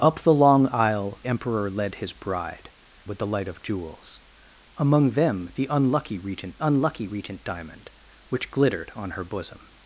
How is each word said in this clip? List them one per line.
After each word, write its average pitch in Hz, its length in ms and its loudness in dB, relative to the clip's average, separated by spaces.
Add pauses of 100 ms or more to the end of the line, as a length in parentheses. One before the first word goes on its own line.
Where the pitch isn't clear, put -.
Up 156 200 2
the 165 120 6
long 139 360 8
aisle 107 580 0
emperor 113 420 -2
led 98 280 -4
his 92 160 -8
bride, 85 580 -8 (360)
with 101 120 -8
the 107 80 -2
light 101 200 -2
of 90 160 -10
jewels, 85 580 -8 (580)
among 143 320 4
them 107 460 0
the 135 140 -2
unlucky 139 480 0
regent 95 440 -10
unlucky 143 460 0
regent 98 380 -8
diamond, 85 460 -10 (380)
which - 220 -4
glittered 117 440 0
on 95 180 -10
her 92 120 -8
bosom. - 480 -10 (140)